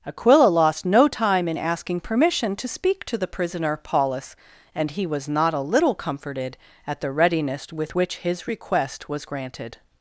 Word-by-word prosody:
Aquila 270 +4 +6
lost 160 -3 +3
no 225 +10 +7
time 195 -9 +1
in 165 - -3
asking 170 +2 -3
permission 235 - +1
to 250 - -6
speak 375 +10 -2
to 230 - -3
the 185 -3 -3
prisoner 170 -5 -3
Paulus, 135 -3 -2 0.4
and 155 -1 -3
he 195 +6 -3
was 150 -4 -5
not 155 +2 +1
a 145 - -1
little 260 - +2
comforted 140 -6 -7 0.3
at 145 - -6
the 140 - -3
readiness 155 -2 +1
with 155 +1 -6
which 180 0 -1
his 175 0 -4
request 150 - -3
was 150 0 -6
granted. 130 -5 -9
165 Hz, 175 wpm, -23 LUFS, 145-200 Hz, 0.4 s, no